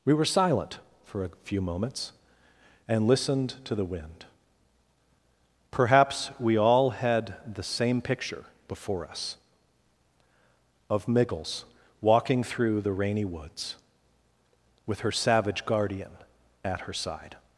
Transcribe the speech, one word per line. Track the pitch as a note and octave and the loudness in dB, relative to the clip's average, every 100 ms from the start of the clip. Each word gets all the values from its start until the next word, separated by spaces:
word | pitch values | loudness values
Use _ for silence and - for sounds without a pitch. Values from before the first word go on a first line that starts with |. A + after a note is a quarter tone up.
We | - | 4
were | D3+ | 2
silent | D#3 G3 F#3 A#2+ D#2 - - _ | 4 2 4 2 -2 -12 -18 _
for | - G#2 | -12 -8
a | F#2 - | -8 -10
few | - G2 | -4 -2
moments, | F#2 F2 A#2 - - _ _ _ _ _ - _ - | -2 -4 -6 -6 -12 _ _ _ _ _ -20 _ -2
and | A2 A2 | 0 4
listened | C3 - C3+ B2+ - | 4 2 -2 -2 -8
to | - | -6
the | G#2 | -4
wind. | F#2 F2+ D#2 E2 - _ _ _ _ _ _ _ _ _ _ _ _ _ _ | -2 -6 -10 -18 -20 _ _ _ _ _ _ _ _ _ _ _ _ _ _
Perhaps | - A#2+ C3+ C#3 - - - | 0 6 8 6 0 -10 -2
we | A#2 A2 | 0 4
all | G#2+ B2 C3+ | 6 6 4
had | G#2 B2 A2+ G#2+ F2 - | 0 0 0 -2 -14 -12
the | G2+ | -10
same | - - A#2+ B2 | -8 -2 0 0
picture | - B2+ - - - _ - | -2 -6 -6 -12 -16 _ -14
before | - - F#2 D2+ | -10 -6 -6 -6
us | - - - _ _ _ _ _ _ _ _ _ _ _ _ _ _ _ | -10 -12 -14 _ _ _ _ _ _ _ _ _ _ _ _ _ _ _
of | G#2 - | -2 2
Miggles | A#2+ A#2+ E2 D#2 - - _ _ _ | 2 2 -2 -8 -12 -14 _ _ _
walking | G#2+ A2+ - B2+ | 4 4 4 0
through | A#2+ - A#2 G#2+ | 0 0 0 2
the | G2+ | 0
rainy | F#2+ G2+ G#2+ | -2 -2 -2
woods, | G2+ E2+ D#2 - - - _ _ _ _ _ _ _ _ _ _ - | -4 -6 -12 -12 -14 -14 _ _ _ _ _ _ _ _ _ _ -6
with | G2+ | -4
her | A2 | -2
savage | - B2 A2+ G#2 G2 | 0 2 2 2 -4
guardian | - A2 G#2 G2 F#2 E2 - _ _ _ | -2 0 0 -4 -12 -18 -20 _ _ _
at | G2 F#2 | -6 -6
her | - | -8
side. | F2+ F2+ D#2 D#2 - _ | -8 -8 -10 -14 -20 _